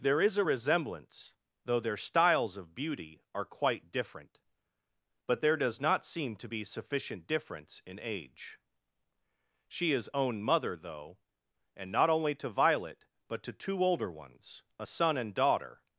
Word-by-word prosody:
There 140 +2 +4
is 205 +2 +4
a 205 - +4
resemblance, 150 - 0 0.3
though 120 -1 +1
their 115 -2 -2
styles 95 - +4
of 90 -5 -13
beauty 110 - -6
are - - -2
quite - - -1
different, - - -6 0.9
but 125 - +1
there 155 +1 +5
does 120 -4 -1
not 155 - +3
seem 135 -10 -3
to - - -11
be 110 -2 -5
sufficient 140 +7 -5
difference 155 - -4
in 95 +2 -13
age." 95 - -8 1.1
"She 170 -3 +1
is 125 -5 0
own 125 -7 0
mother, 155 - +2
though, 80 -3 -12 0.6
and 95 -1 -10
not 160 - +5
only 155 -2 +2
to - - -7
Violet, - - +2 0.2
but - - -6
to - - -7
two 195 -1 -2
older 180 - +2
ones 75 -6 -16 0.2
a - - -7
son 160 -3 +2
and 110 -5 -3
daughter." - - +1
125 Hz, 160 wpm, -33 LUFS, 95-155 Hz, 1.1 s, there